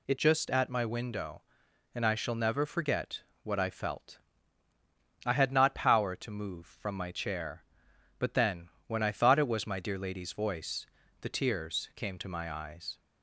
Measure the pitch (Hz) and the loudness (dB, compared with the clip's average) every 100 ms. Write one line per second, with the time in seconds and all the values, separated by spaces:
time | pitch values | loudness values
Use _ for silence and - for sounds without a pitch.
0 | - 131 151 160 - 131 127 123 117 120 | -2 2 4 4 2 0 2 0 0 -2
1 | 123 110 78 82 _ _ _ _ _ 123 | -2 -4 -6 -8 _ _ _ _ _ 0
2 | 113 110 - 117 113 120 147 - 151 92 | 2 2 -2 2 2 2 0 0 0 0
3 | - - _ _ 107 101 95 - 85 73 | 0 -10 _ _ -2 0 0 0 -4 -4
4 | - - _ _ _ _ _ _ _ _ | -10 -20 _ _ _ _ _ _ _ _
5 | _ _ 123 123 131 135 135 - 131 113 | _ _ -2 2 4 4 4 4 4 4
6 | 98 92 - 104 101 90 85 - 107 98 | 4 -4 -8 -6 -6 -8 -12 -8 -6 -4
7 | 90 - 113 92 80 78 _ _ _ _ | -6 -4 -4 -2 -4 -8 _ _ _ _
8 | _ _ 135 - 113 87 85 _ _ 110 | _ _ 0 2 2 0 -12 _ _ 0
9 | 107 104 120 139 139 110 110 95 98 98 | 0 4 6 6 4 0 -2 -4 -2 -2
10 | 95 92 90 - 107 85 - - - _ | -2 -4 -6 -2 -2 -2 -6 -10 -12 _
11 | _ _ 113 - 131 95 80 - - - | _ _ -8 -2 0 0 -4 -8 -8 -6
12 | 104 92 98 87 82 78 76 85 - - | -6 -6 -6 -6 -4 -6 -8 -10 -12 -12
13 | _ _ | _ _